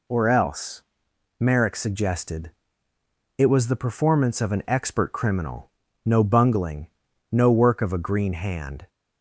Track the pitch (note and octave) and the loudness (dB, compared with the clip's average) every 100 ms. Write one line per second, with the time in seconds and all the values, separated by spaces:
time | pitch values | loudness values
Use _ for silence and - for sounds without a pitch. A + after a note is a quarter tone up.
0 | _ A#2+ A2+ B2 E2 - - - _ _ | _ 0 2 2 0 -6 -14 -16 _ _
1 | _ _ _ _ A#2+ B2+ A2 - A2+ G2 | _ _ _ _ 0 2 0 -2 -6 -2
2 | G2 E2+ - D#2+ E2 _ _ _ _ _ | -2 -2 -6 -10 -10 _ _ _ _ _
3 | _ _ _ - C3+ C3+ A#2+ B2+ B2 - | _ _ _ 0 2 4 0 -2 -4 0
4 | D3+ D#3 B2+ - G#2+ G2+ - B2+ - - | 2 4 2 0 -2 -2 -2 -4 -2 -2
5 | E2 - A2+ F#2+ D2+ A#1+ - _ _ _ | -2 -2 -2 -2 -4 -10 -16 _ _ _
6 | A2+ A2+ G#2 A#2 B2 G#2+ E2+ D2+ D2+ _ | 0 2 4 4 4 0 -4 -8 -14 _
7 | _ _ _ A#2 B2 A2+ A#2+ A#2 G2 F2+ | _ _ _ 2 4 6 4 2 -2 -4
8 | E2+ G#2 G2+ E2+ G2 F2 C#2+ C#2 F#2+ _ | -2 -2 -2 -4 -6 -6 -8 -12 -16 _
9 | _ _ | _ _